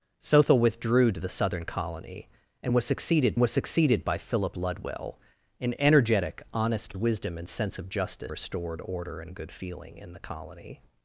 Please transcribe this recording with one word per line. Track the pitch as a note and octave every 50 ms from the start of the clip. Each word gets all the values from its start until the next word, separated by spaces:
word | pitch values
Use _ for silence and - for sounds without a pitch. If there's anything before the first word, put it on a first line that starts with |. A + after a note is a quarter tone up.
| _ _ _ _
Sothel | - - - D3 D3 - C#3+ B2
withdrew | A#2 A#2 - - - A2 A#2+ B2+ B2+ A#2
to | G2+ -
the | F2+ F#2
southern | - - A2 F#2+ F#2+ F2 E2+
colony, | - - - E2+ E2+ E2 E2 - - F#2 G2 - _ _ _ _ _ _ _
and | - C3+ A#2+
was | B2 -
succeeded | - C3+ - - - E3+ D#3+ B2+ A2 F#2 A#2+
was | B2 A2+
succeeded | - - - - - E3+ D#3+ C3+ A#2+ F2+ -
by | - E2+
Philip | E2+ - - - G#2 G2+ F2+ -
Ludwell, | F2+ F2+ F2+ F2 - - C#2 - - - - - _ _ _ _ _ _ _ _ _
an | B2 A#2+ A#2 -
energetic, | C#3 D3 D#3 D3 B2 A2 A2+ G2+ F2+ D#2+ - - - - -
honest | A2+ A2 A2+ A2+ G#2+ - - -
wisdom | F#2+ G#2+ A#2 A2+ G#2 - F#2+ E2+
and | E2 E2+ E2+
sense | - - A2 F#2+ - -
of | F2+ F#2+
justice | - G2+ F#2 F2+ - - -
restored | C2+ D#2 - - - - F2+ E2+ E2 E2 D#2+ -
order | - F#2 F2 F2 - D#2+ E2
and | E2 E2 F2
good | - E2 E2
feeling | - - F#2+ F2+ F2 E2 E2 D#2+ -
in | - G2+ F2+ F2
the | E2+
colony. | - - E2 D#2 D#2+ D#2+ E2+ F2 E2+ - D#3 - _ _ _ _